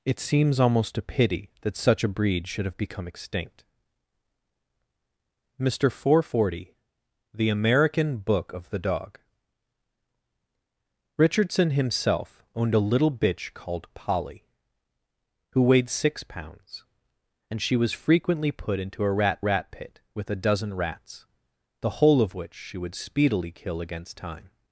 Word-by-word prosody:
It 130 -5 -2
seems 145 -2 +2
almost 120 -3 +3
a - - -1
pity 115 -6 0
that 105 -3 -4
such 120 -2 +3
a - - +3
breed 95 -3 -1
should 100 +2 -4
have 95 -1 -6
become 100 -3 -7
extinct. 90 - -9 1.9
Mister 130 +1 +1
four 150 +7 +4
hundred 160 - -16
forty 95 -6 -1 0.6
THE 110 0 +1
AMERICAN 135 +7 +3
BOOK 100 -3 -1
OF 90 -1 -12
THE - - -3
DOG. - - -4 2.0
Richardson 175 +2 +3
himself 135 -6 -1
owned 115 0 -1
a 110 - +6
little 125 +9 +3
bitch 125 - -2
called 85 -1 -9
Polly, - - -5 1.0
who 130 - +3
weighed 125 0 +5
six 150 +6 -1
pounds, - - -14 0.7
and 110 -1 -5
she 130 - +1
was 115 -3 +1
frequently 160 -2 +2
put 100 -8 -4
into 95 +2 -6
a 100 -1 +1
rat 100 0 +1
rat 100 -4 -1
pit - - -16
with 105 -1 -8
a 105 - -2
dozen 105 +1 -1
rats, 85 -3 -7 0.6
the - - -1
whole 150 -3 +8
of 105 -5 +1
which 90 -3 -10
she - - -12
would 90 -1 -7
speedily 135 -10 0
kill 85 -1 -8
against 85 +1 -10
time. - - -12
110 Hz, 145 wpm, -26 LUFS, 95-135 Hz, 2.0 s, whole